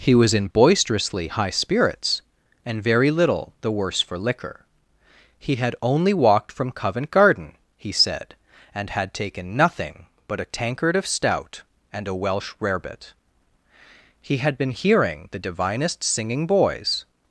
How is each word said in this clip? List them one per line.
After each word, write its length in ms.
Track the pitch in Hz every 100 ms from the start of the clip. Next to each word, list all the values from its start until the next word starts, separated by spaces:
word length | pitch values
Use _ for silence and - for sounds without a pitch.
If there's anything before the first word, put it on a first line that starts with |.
He 140 | -
was 180 | 123 117
in 140 | 104 98
boisterously 800 | 107 135 202 - 107 - 101 82
high 240 | - 98
spirits, 720 | - - 214 127 - - - _ _ _ _
and 180 | 120 110
very 280 | 110 117 139
little 420 | 160 170 92 - _
the 100 | 113
worse 300 | 104 95 -
for 160 | - 90
liquor. 480 | 110 123 - - _ _ _ _ _ _ _ _
He 200 | - 127
had 180 | 123 -
only 320 | 120 147 185
walked 400 | 196 117 104 -
from 200 | - 127
Covent 400 | - - 117 147
Garden, 420 | 190 202 127 76 _ _ _
he 140 | 107
said, 420 | - - 76 - - _ - -
and 160 | 101 101
had 240 | - 95
taken 420 | - 101 - 90
nothing 520 | 113 170 - 80 73 - _ -
but 120 | 101
a 60 |
tankard 500 | 90 - 117 123 165
of 100 | 185
stout 560 | - - 123 82 - - _ _ _
and 140 | 104 98
a 80 |
Welsh 360 | 92 98 98 - -
rarebit. 540 | 104 92 - - - _ _ _ _ _ _ _ - - _ _
He 180 | - 139
had 200 | 147 139
been 140 | 135
hearing 580 | 120 185 220 104 76 -
the 100 | 98
divinest 640 | 95 85 92 113 170 -
singing 440 | - - 110 127 165
boys 580 | 196 117 65 - - - _ _